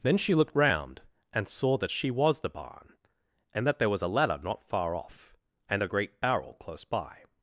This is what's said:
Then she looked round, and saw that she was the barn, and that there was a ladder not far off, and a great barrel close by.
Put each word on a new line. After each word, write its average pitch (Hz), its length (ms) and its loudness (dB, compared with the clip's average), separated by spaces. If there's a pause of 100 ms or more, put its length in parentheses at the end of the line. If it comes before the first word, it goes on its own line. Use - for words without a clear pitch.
Then 151 140 4
she 196 180 2
looked 156 200 4
round, 82 460 2 (300)
and 107 160 -2
saw 135 300 0
that - 140 -2
she - 180 -2
was 139 320 2
the - 100 -6
barn, - 440 -14 (600)
and 113 140 -2
that 143 120 0
there 113 100 2
was 98 120 0
a 87 60 0
ladder 101 340 0
not - 280 -6
far 87 260 -2
off, - 400 -12 (340)
and 104 140 0
a 95 40 0
great 104 340 -4
barrel 98 320 0
close - 320 -14
by. - 380 -6 (200)